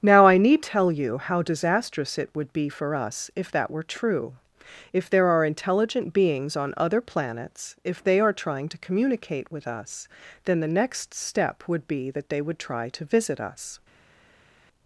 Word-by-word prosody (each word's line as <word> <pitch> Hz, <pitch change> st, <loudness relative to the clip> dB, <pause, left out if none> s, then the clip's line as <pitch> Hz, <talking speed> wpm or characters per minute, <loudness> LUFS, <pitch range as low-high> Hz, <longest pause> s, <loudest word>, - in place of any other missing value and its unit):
"Now, 200 Hz, -1 st, +11 dB
I 185 Hz, -1 st, +10 dB
need 290 Hz, +10 st, +6 dB
tell 190 Hz, -4 st, +2 dB
you 135 Hz, -5 st, -3 dB
how 175 Hz, -2 st, -1 dB
disastrous 170 Hz, -, -1 dB
it -, -, -5 dB
would 150 Hz, -3 st, -5 dB
be 150 Hz, -2 st, -2 dB
for 145 Hz, +1 st, -4 dB
us 125 Hz, -3 st, -5 dB
if 190 Hz, -2 st, -6 dB
that -, -, 0 dB
were 155 Hz, +1 st, -6 dB
true. 210 Hz, -, -3 dB, 0.6 s
If 185 Hz, -1 st, -2 dB
there 185 Hz, -2 st, +6 dB
are 165 Hz, -2 st, +5 dB
intelligent 190 Hz, +5 st, 0 dB
beings 155 Hz, -6 st, +2 dB
on 140 Hz, -1 st, -3 dB
other 210 Hz, +7 st, +2 dB
planets, 130 Hz, -, -7 dB
if 180 Hz, -, -5 dB
they 190 Hz, 0 st, +4 dB
are 215 Hz, -1 st, +4 dB
trying 150 Hz, -4 st, -5 dB
to 170 Hz, -1 st, -13 dB
communicate 190 Hz, -, -2 dB
with 150 Hz, -5 st, -10 dB
us, 115 Hz, -4 st, -9 dB, 0.4 s
then 180 Hz, -3 st, +2 dB
the 155 Hz, -, -2 dB
next 205 Hz, +10 st, -1 dB
step -, -, -2 dB
would 170 Hz, -3 st, -2 dB
be 135 Hz, -4 st, -4 dB
that 145 Hz, +1 st, -8 dB
they 145 Hz, -1 st, -2 dB
would 165 Hz, +2 st, -5 dB
try 120 Hz, -5 st, -6 dB
to 165 Hz, +4 st, -10 dB
visit 230 Hz, +8 st, +1 dB
us." -, -, -9 dB
165 Hz, 180 wpm, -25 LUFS, 145-190 Hz, 0.6 s, Now